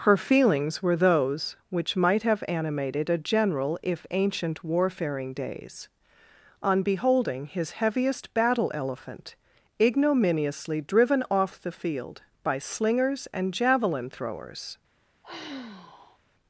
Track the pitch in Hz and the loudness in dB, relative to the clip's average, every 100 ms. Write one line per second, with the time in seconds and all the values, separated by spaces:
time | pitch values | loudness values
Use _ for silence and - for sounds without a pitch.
0 | - 202 - 269 254 143 147 - 180 170 | 6 4 6 4 6 4 0 -2 -2 4
1 | 185 165 131 151 - - _ 175 160 185 | 4 4 2 -2 -8 -12 _ -4 -2 2
2 | 175 208 226 214 - 170 156 147 139 139 | 2 2 0 -2 -2 -2 -2 -2 -2 -2
3 | 156 170 151 220 208 147 139 165 - 170 | -2 -2 0 0 2 0 -2 -2 -4 -6
4 | - 190 196 - 165 156 160 170 185 185 | -4 -2 0 0 -4 -4 -2 0 0 -2
5 | 151 139 131 135 123 - - - - _ | -4 -4 -6 -6 -6 -8 -12 -18 -20 _
6 | _ _ _ _ _ _ 196 190 190 185 | _ _ _ _ _ _ 0 2 2 0
7 | 254 254 190 131 147 185 165 - 220 233 | 2 2 2 -4 -6 -4 -6 -2 0 2
8 | 262 262 - 233 233 247 175 151 135 127 | 0 -2 -4 0 2 2 0 -2 -4 -6
9 | - 113 - - _ _ _ _ 226 247 | -10 -14 -14 -20 _ _ _ _ 2 4
10 | 294 269 190 160 147 143 - 156 147 208 | 2 4 4 2 0 -4 -6 -6 2 4
11 | 240 277 254 196 190 - 175 - 175 139 | 4 2 2 0 0 -4 -10 -6 -4 -4
12 | - - _ _ 156 139 - - 220 240 | -6 -14 _ _ -2 -2 -4 -2 0 2
13 | 262 277 - - 185 180 247 262 214 143 | 0 -2 -8 -4 -4 0 2 4 2 -2
14 | 123 - 117 87 62 - - - _ _ | -4 -6 -6 -6 -10 -12 -14 -16 _ _
15 | _ _ - 339 311 269 233 190 175 - | _ _ -18 -14 -12 -12 -12 -16 -20 -20
16 | - _ _ _ | -20 _ _ _